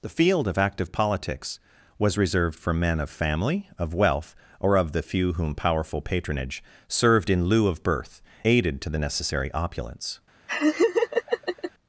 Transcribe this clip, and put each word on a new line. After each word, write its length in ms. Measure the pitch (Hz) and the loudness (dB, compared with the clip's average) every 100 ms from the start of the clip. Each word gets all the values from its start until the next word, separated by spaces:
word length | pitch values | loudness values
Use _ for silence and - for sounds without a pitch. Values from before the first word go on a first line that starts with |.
The 80 | - | -8
field 380 | - 170 185 110 | 2 4 4 0
of 100 | 90 | 2
active 340 | 98 - 90 | 0 0 -4
politics 680 | - 107 95 - 69 - - _ _ _ _ | 0 0 0 -4 -8 -10 -14 _ _ _ _
was 180 | 104 92 | 0 2
reserved 400 | 92 92 85 - | 2 2 0 -2
for 160 | - | -2
men 260 | 82 85 80 | 0 0 0
of 100 | 71 | -4
family, 600 | - 78 78 110 196 - - | -4 -2 0 -2 -4 -6 -8
of 160 | 82 | -6
wealth, 420 | 85 101 71 - - - - | 2 2 2 -6 -20 -20 -4
or 160 | 98 | 2
of 180 | 98 85 | 2 2
the 100 | 80 | -2
few 300 | - 95 90 | -2 0 0
whom 200 | 82 80 | 0 -2
powerful 480 | 71 87 80 78 78 | 0 0 0 -2 -6
patronage 640 | - 90 - 71 65 - - - _ | -4 -4 -4 -6 -6 -12 -16 -20 _
served 420 | - 117 113 98 | 2 4 4 4
in 160 | 90 | 2
lieu 220 | 87 113 101 | 4 4 2
of 160 | 80 | 0
birth 400 | - 71 - - - - | -2 -2 -6 -20 -20 -2
aided 360 | 110 120 87 69 | 2 4 2 -4
to 80 | - | -4
the 100 | 76 | -2
necessary 520 | 73 - - 71 67 | -2 -4 -4 -4 -2
opulence. 680 | 73 85 - 57 - - - _ _ - - 302 - 415 392 453 - - - - 359 - _ | -4 -4 -6 -10 -10 -12 -12 _ _ -10 -2 0 2 2 2 0 -2 -2 -6 -4 -8 -12 _